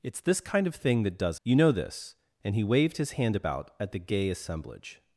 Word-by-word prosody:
It's - - -7
this 180 +1 +2
kind 200 -3 +1
of 165 - -5
thing 120 -4 +2
that 95 -3 -3
does 90 -4 -2
you 125 +2 +3
know 160 +1 +8
this." - - -6 0.3
And 100 +1 -2
he 110 - +1
waved 140 +9 +3
his 150 -2 -2
hand 115 -6 0
about 100 - -4
at 105 -1 -5
the 95 - -5
gay 95 +1 -1
assemblage. 85 -4 -9
110 Hz, 230 wpm, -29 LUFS, 95-150 Hz, 0.3 s, know